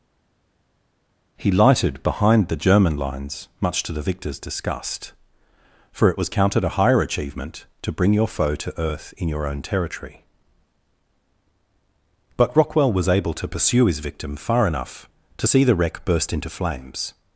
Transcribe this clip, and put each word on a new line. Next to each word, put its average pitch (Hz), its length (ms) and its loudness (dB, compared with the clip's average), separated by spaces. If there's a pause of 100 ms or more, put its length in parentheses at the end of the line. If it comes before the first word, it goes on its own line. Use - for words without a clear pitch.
(1400)
He 101 140 0
lighted 95 520 4
behind 104 460 2
the 80 80 -2
German 92 400 4
lines 69 540 -8 (100)
much 90 240 -2
to - 80 -8
the 78 100 -4
victor's 85 380 -6
disgust, - 720 -10 (800)
for 101 180 4
it 82 80 0
was 92 120 -2
counted 101 340 2
a 85 120 -4
higher 107 260 4
achievement 71 640 -6 (160)
to 95 100 -4
bring 92 220 2
your 107 140 2
foe 76 280 -2
to - 260 -8
earth 78 360 -6
in 87 100 -4
your 76 180 -2
own 71 160 -6
territory. - 600 -6 (2250)
But - 180 2
Rockwell 143 360 2
was 92 180 2
able 85 240 2
to - 140 -6
pursue 120 380 2
his 76 140 2
victim 73 360 -8
far 117 300 0
enough 71 440 -4 (280)
to - 100 -2
see 135 200 4
the 123 100 6
wreck 85 300 0
burst 85 280 0
into 78 180 -4
flames. 65 640 -8 (220)